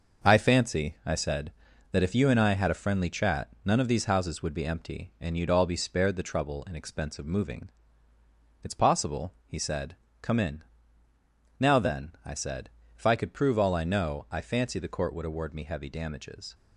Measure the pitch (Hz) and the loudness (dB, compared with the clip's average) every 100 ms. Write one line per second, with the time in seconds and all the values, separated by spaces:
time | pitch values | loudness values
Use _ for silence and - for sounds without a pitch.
0 | _ _ 101 107 - 127 120 82 76 - | _ _ 6 6 8 4 4 -2 -2 -6
1 | 78 78 - 73 73 - - - _ 95 | -4 -2 0 -2 -4 -14 -20 -20 _ 0
2 | 90 120 139 117 107 98 92 82 101 98 | 2 4 4 4 4 4 2 0 0 0
3 | 87 - 104 73 - - 95 113 123 117 | 0 0 0 0 -4 -6 0 0 2 0
4 | 104 95 87 73 82 76 76 82 - 78 | 2 0 0 -4 -6 -4 -4 -4 -6 -12
5 | 87 _ 85 85 87 90 90 87 - 90 | -12 _ -4 -2 2 4 2 -2 -2 0
6 | 98 90 - 82 73 71 98 80 - - | 0 0 -4 -4 -4 -8 -8 -12 -10 -6
7 | 76 - 73 95 82 58 90 _ _ _ | -6 -6 -4 -2 -2 -8 -14 _ _ _
8 | _ _ _ _ _ _ - - 123 170 | _ _ _ _ _ _ -12 2 4 4
9 | 82 71 82 _ _ 78 - 76 69 - | -2 -4 -6 _ _ -8 -4 -4 -6 -14
10 | _ _ - 117 90 76 - _ _ _ | _ _ -2 0 0 -4 -16 _ _ _
11 | _ _ _ _ _ _ 135 135 85 71 | _ _ _ _ _ _ 4 4 2 -2
12 | 76 - - 73 - 65 - _ - - | -8 -14 -12 -8 -6 -8 -10 _ -20 -2
13 | 110 117 98 - 139 107 98 87 82 101 | 2 2 -2 0 2 4 4 2 0 0
14 | 82 73 - 82 - 120 123 92 87 - | 0 -4 -6 -8 -4 -2 -2 -4 -6 -4
15 | 85 82 80 80 78 78 73 78 69 80 | -4 -2 -6 -6 -6 -8 -8 -8 -8 -6
16 | 80 73 - - - - _ | -6 -8 -12 -16 -18 -20 _